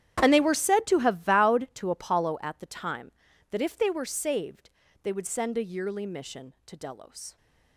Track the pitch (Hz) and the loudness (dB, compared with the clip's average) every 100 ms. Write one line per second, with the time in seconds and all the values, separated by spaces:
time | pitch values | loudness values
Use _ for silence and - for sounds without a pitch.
0 | _ - 262 294 294 302 - 403 440 359 | _ 2 6 6 4 0 4 2 4 4
1 | 240 180 170 196 214 240 262 - 190 170 | 4 2 2 4 6 4 -2 -6 -4 -4
2 | - 175 165 156 151 - - - 175 127 | 0 0 0 -4 -8 -10 -16 -8 -6 -6
3 | 120 _ _ _ _ 208 320 - 415 330 | -12 _ _ _ _ -4 -4 0 0 0
4 | 262 - 311 262 151 143 _ _ _ _ | -6 -4 -2 -2 -4 -12 _ _ _ _
5 | 208 196 180 - 233 233 202 185 190 202 | -6 -6 -6 -4 -2 -2 -4 -6 -6 -6
6 | 202 165 139 135 131 _ - 156 147 113 | -8 -8 -10 -14 -16 _ -20 -12 -12 -12
7 | - - - _ _ _ _ | -18 -18 -18 _ _ _ _